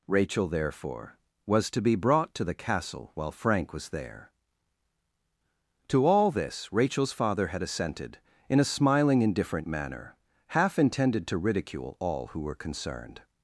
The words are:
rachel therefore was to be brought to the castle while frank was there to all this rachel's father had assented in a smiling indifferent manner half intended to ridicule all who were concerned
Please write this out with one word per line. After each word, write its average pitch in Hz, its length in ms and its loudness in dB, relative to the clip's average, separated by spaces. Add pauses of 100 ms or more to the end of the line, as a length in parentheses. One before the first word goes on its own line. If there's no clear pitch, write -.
rachel 98 400 2
therefore 76 680 -4 (280)
was 104 260 2
to 117 100 -2
be 113 140 4
brought 135 400 2
to - 80 -4
the 85 100 -2
castle - 640 -6
while 76 160 -4
frank 104 420 0
was 78 160 -10
there 60 420 -12 (1600)
to 135 180 4
all 202 240 4
this 87 420 -6
rachel's 131 400 2
father 101 360 0
had 87 140 -6
assented 73 580 -6 (280)
in 135 120 4
a 143 40 6
smiling 139 580 4
indifferent 90 440 0
manner 71 500 -8 (320)
half 180 300 0
intended 127 500 2
to 92 100 -2
ridicule 82 640 -4
all 76 280 -4
who 82 120 -8
were 76 160 -6
concerned 69 680 -10 (220)